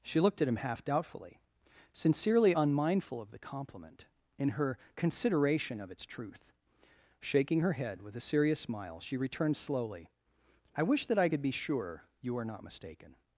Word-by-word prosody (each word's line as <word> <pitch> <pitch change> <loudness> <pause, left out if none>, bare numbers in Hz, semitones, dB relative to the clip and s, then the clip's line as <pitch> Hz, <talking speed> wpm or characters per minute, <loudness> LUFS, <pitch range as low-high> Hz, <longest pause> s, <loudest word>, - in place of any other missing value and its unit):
She 160 - +1
looked 200 0 +4
at 155 - +4
him 120 -3 +1
half - - -5
doubtfully - - -3 0.5
sincerely 210 +6 +5
unmindful 155 -1 +2
of 105 -2 -14
the - - -17
compliment, 120 -13 -12 0.3
in 140 0 +1
her 140 -4 -2 0.2
consideration 155 - +1
of 95 -2 -11
its 95 - -11
truth. - - -13 0.7
Shaking 145 +4 +2
her 185 +3 +3
head, 115 - -6
with 105 +2 -15
a - - -7
serious 150 +3 +3
smile, 100 -8 -8
she 135 - -5
returned 140 +4 0
slowly, 115 - -4 0.7
"I - - +1
wish 285 +2 +3
that 230 -4 +1
I 180 -2 +6
could 155 -4 0
be 135 -1 0
sure - - -3 0.2
you 125 -1 -4
are 120 - -3
not 110 -3 -9
mistaken." - - -13
140 Hz, 170 wpm, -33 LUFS, 120-160 Hz, 0.7 s, I